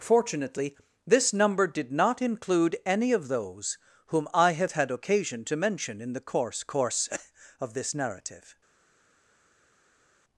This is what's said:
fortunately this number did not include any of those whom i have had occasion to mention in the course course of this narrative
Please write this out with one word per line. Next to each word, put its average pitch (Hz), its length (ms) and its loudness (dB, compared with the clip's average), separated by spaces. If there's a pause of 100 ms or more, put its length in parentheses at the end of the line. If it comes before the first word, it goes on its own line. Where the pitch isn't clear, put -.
fortunately 143 720 0 (300)
this 254 260 4
number 196 360 4
did 143 240 -4
not 202 320 2
include 180 540 0 (100)
any 214 240 2
of 180 160 0
those 104 500 -4 (300)
whom 151 260 0
i 175 200 6
have 165 180 -2
had 139 180 0
occasion 127 560 -2
to 156 100 -2
mention 156 460 -4
in 123 120 -6
the 120 80 -6
course 123 420 -4
course - 440 -2 (520)
of 120 140 -6
this 123 200 -6
narrative 110 640 -8 (1800)